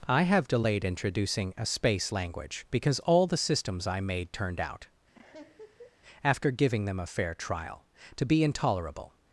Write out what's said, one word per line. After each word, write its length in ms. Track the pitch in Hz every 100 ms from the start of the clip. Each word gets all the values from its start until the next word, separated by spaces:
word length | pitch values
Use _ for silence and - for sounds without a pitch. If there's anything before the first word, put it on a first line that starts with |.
| -
I 160 | 131
have 240 | 175 196 139
delayed 360 | 123 110 104
introducing 680 | 92 90 104 92 101 - 95 -
a 80 |
space 480 | 113 - 123 98 -
language 540 | 104 87 - 69 - -
because 280 | 123 151 131
all 280 | - 170 180
the 100 | 160
systems 480 | - 151 - 90
I 140 | 92 92
made 320 | 98 90 87
turned 280 | - 95 87
out, 280 | 80 - - _ _ - - 311 294 - 427 _ 480 _ - -
after 280 | 143 131 147
giving 340 | 123 139 113 98
them 140 | 95
a 60 | 85
fair 280 | - 87
trial, 520 | 82 - 87 80 - _ _ - -
to 100 | 127
be 180 | 156
intolerable. 720 | 156 - 139 95 80 71 - _ _